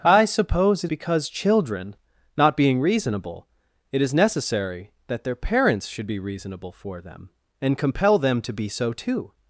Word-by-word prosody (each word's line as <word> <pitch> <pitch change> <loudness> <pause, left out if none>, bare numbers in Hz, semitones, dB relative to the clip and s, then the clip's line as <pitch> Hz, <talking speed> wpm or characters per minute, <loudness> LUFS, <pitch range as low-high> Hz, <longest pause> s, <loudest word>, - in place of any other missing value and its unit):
"I 215 +2 +8
suppose 205 -3 +2
it 175 - -4
because 160 -1 -2
children, 105 - 0 0.4
not 150 0 +5
being 135 -3 +3
reasonable, 110 - -2 0.4
it 135 - -1
is 140 -1 0
necessary 110 - 0 0.2
that 120 -3 -6
their 125 -1 -4
parents 220 - +1
should 115 -2 -8
be 105 -3 -5
reasonable 95 -2 -10
for 90 -1 -12
them, 95 +1 -19 0.3
and 135 0 0
compel 195 +9 +3
them 130 -6 +1
to - - -6
be 105 0 -6
so 115 +3 -3
too." 250 - -5
130 Hz, 165 wpm, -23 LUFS, -, 0.4 s, I